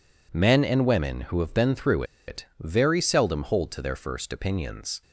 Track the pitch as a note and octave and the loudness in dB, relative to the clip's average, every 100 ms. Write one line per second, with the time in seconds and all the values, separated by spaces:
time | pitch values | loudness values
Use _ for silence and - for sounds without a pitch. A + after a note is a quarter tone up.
0 | _ _ - E2 G#2 C3+ C#3+ B2+ B2+ G#2+ | _ _ -8 2 4 6 4 2 4 2
1 | C#2+ B1 A#1+ F2 D#2+ A2+ B2 C3 C#3+ E2+ | 0 -6 -4 -2 0 2 2 0 0 0
2 | B1 _ - - - _ D#2 G2 C#3+ E3+ | -2 _ -16 -16 -18 _ -2 2 2 2
3 | - D#3+ G#2 D2+ C#2+ G#2 D#2 - C2+ C2 | 2 2 2 0 -2 -2 -2 -6 -6 -6
4 | C2+ B1+ - - F#2+ F#2+ C2 G#1+ A1+ - | -8 -8 -8 -6 -4 -4 -6 -10 -10 -12
5 | _ | _